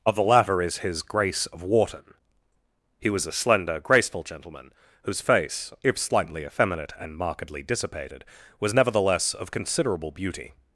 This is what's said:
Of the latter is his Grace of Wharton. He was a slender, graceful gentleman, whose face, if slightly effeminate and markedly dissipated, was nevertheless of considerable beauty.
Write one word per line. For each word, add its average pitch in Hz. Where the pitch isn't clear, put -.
Of 110
the 104
latter 98
is 87
his 85
Grace 101
of 82
Wharton. 95
He -
was 95
a 78
slender, 87
graceful 107
gentleman, 76
whose -
face, -
if 127
slightly 80
effeminate 82
and 78
markedly 78
dissipated, 73
was 104
nevertheless 104
of -
considerable 98
beauty. 85